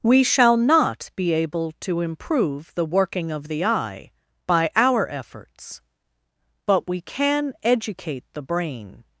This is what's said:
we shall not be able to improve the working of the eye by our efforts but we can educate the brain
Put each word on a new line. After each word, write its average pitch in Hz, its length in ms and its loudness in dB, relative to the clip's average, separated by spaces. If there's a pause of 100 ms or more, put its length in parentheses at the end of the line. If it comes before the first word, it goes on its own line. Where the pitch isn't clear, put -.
we 262 200 6
shall 240 340 4
not 233 580 2
be 180 160 0
able 160 500 -2
to 170 200 -4
improve 165 720 -2
the 170 120 -2
working 170 460 0
of 151 160 -6
the 156 160 -4
eye 131 480 -2 (360)
by 165 280 2
our 240 320 4
efforts - 720 -14 (840)
but 196 240 2
we 180 120 -4
can 285 600 -2
educate 220 640 -2 (100)
the 151 80 -6
brain 131 600 -6 (160)